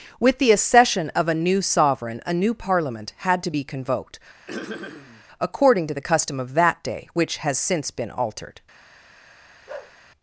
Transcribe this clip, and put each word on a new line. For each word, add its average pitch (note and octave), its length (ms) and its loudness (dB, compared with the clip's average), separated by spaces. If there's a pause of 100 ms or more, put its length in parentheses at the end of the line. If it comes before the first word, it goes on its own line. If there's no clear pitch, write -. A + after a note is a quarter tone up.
(180)
With C4 200 4
the B3+ 120 4
accession G#3 600 4
of D#3+ 160 0
a D#3+ 80 0
new F3+ 260 0
sovereign, C3 640 0
a F3 80 -2
new G3 220 0
Parliament D3 640 -4
had F3+ 260 0
to F3 80 -4
be D3 160 -4
convoked, C3 560 -6 (1200)
according F#3+ 460 2
to D3+ 60 -6
the C#3 60 -6
custom D#3 400 -2
of B2+ 140 -8
that E3+ 300 2
day, G#2+ 280 -8
which E3 260 -2
has C#3+ 200 -4
since - 340 -4
been A2+ 200 -8
altered. - 500 -8 (1600)